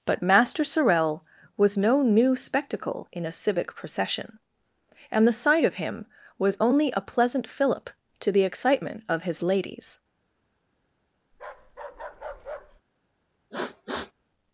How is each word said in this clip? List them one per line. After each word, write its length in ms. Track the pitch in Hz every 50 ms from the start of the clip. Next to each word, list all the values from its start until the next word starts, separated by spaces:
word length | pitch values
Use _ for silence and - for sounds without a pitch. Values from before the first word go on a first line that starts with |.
| _
But 180 | - - - 175
Master 400 | 180 190 208 247 - - - 294
Sorel 600 | - - 320 294 220 175 165 160 156 151 - _ _ _ - - - _
was 200 | - 202 202 208
no 240 | 202 196 220 254 294
new 340 | 277 240 208 214 247 262 254
spectacle 720 | 247 - - - 277 294 _ - - - - - - 170 _
in 140 | - 175 170
a 60 | 165
civic 440 | 165 - - 214 185 175 - - -
procession, 640 | - - 156 - - 190 - - - - - - - _ _ _ _ _ _ _ _ _ _ _ _ - _
and 160 | - 220 220
the 60 | 240 226
sight 300 | - - 294 302 330 285
of 120 | 185 -
him 300 | - 165 113 104 87 - _ _ _ - - _ _
was 180 | 190 196 196 -
only 300 | 220 240 277 285 302 285
a 80 | - 196
pleasant 480 | - - - 247 240 240 - 269 247 -
fillip 420 | - - 277 269 196 - _ - - _ _ _ _ _
to 100 | - 208
the 140 | 185 196 190
excitement 580 | 185 - - - 254 277 - 175 - - - - -
of 140 | 165 160
his 200 | 170 180 160 -
ladies. 560 | 175 175 196 196 - - - - - - - - _ _ _ _ _ _ _ _ _ _ _ _ _ _ _ _ _ _ _ _ _ _ _ _ _ _ _ _ - - - - - - _ - - 539 - - - 587 - - - - - - - 539 605 - - - _ _ _ _ _ _ _ _ _ _ _ _ _ _ _ _ 208 277 - - - _ _ - 392 - - - _ _ _ _ _ _ _ _